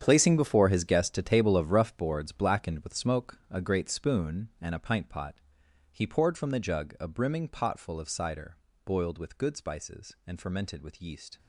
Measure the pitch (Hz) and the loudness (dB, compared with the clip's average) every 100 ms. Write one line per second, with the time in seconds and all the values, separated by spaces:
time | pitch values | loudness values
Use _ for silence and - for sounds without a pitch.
0 | - 147 180 165 143 110 98 92 82 87 | 6 6 6 4 4 6 6 4 4 2
1 | 87 - - 113 107 92 78 104 110 - | 2 -4 2 4 6 4 4 2 2 -2
2 | 82 76 76 - 95 101 - 78 - - | -4 -4 -6 -2 0 0 -2 -8 -8 -4
3 | 123 127 - - _ 95 90 95 - - | -2 -2 -4 -20 _ -6 0 0 0 -4
4 | 147 120 78 85 113 _ 85 80 - 110 | 0 0 -2 -6 -8 _ -6 -6 -2 -2
5 | - 78 71 - _ _ _ _ _ _ | -2 -10 -10 -14 _ _ _ _ _ _
6 | 107 - 165 170 143 127 95 78 76 - | -2 2 0 0 -4 -2 -2 -4 -4 -10
7 | 82 80 131 160 160 - 113 - - 80 | -10 -4 -2 -2 -8 -4 -4 -4 -8 -10
8 | 78 - 85 78 76 - _ _ - 95 | -8 -6 -4 -6 -12 -20 _ _ -2 0
9 | 87 82 80 - 143 147 - 76 - - | 0 -4 -12 -4 -4 -4 -10 -10 -12 -16
10 | - - - 87 92 92 101 73 76 - | -18 -20 -12 -10 -6 -4 -6 -10 -14 -12
11 | 87 71 - - | -12 -12 -16 -20